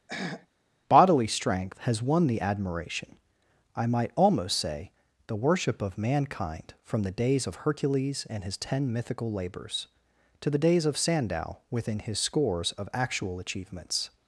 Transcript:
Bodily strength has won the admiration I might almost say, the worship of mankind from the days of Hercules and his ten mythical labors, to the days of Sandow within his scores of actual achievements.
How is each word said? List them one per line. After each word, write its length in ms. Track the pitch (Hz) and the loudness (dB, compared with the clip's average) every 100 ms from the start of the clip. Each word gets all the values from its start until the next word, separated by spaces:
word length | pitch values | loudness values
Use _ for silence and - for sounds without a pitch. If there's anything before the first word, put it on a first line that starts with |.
| _ - 180 165 _ _ _ _ _ | _ -8 -8 -10 _ _ _ _ _
Bodily 380 | 135 185 151 | 10 10 6
strength 540 | 110 - 127 92 92 - | 2 -2 -2 -2 -4 -4
has 240 | - 110 | -2 -2
won 240 | 123 165 160 | 2 2 4
the 140 | 113 | 2
admiration 760 | 98 104 95 85 78 - - - _ _ _ _ _ | 0 0 -2 -4 -6 -10 -10 -20 _ _ _ _ _
I 120 | - 117 | -4 0
might 240 | 120 120 | 0 0
almost 440 | - 196 143 92 - | 4 4 4 0 -2
say, 320 | 87 73 101 _ _ _ | -2 -6 -10 _ _ _
the 100 | - | -8
worship 460 | 110 135 180 - - | 0 2 2 0 -2
of 160 | 101 98 | -4 -2
mankind 800 | 110 143 139 - 87 80 - - | 0 0 -2 -4 -6 -6 -14 -20
from 180 | - 117 | -4 -2
the 100 | 95 | -2
days 360 | 98 123 139 120 | 0 0 0 -2
of 80 | |
Hercules 720 | - 156 147 143 139 135 139 - | -2 -4 0 0 0 -2 -6 -8
and 160 | 107 | -8
his 140 | 95 - | -6 -8
ten 340 | - 135 139 | -4 -2 0
mythical 400 | 113 - 123 117 | -2 -4 -4 -4
labors, 560 | 101 90 - 104 - - _ _ _ _ _ | -4 -4 -8 -8 -10 -10 _ _ _ _ _
to 80 | 156 | 0
the 80 | 147 | 4
days 260 | 165 175 | 4 4
of 140 | 151 139 | 2 0
Sandow 600 | - 165 107 82 - - _ | 0 2 0 -2 -4 -10 _
within 300 | 120 110 107 | -4 -2 -4
his 200 | - 101 | -4 -4
scores 520 | - 156 135 85 85 | -2 0 0 0 -4
of 180 | - 101 | -6 -6
actual 480 | 120 123 - 98 90 | -4 -2 -2 -6 -6
achievements. 680 | 87 101 92 90 - - - _ | -8 -10 -10 -14 -8 -6 -6 _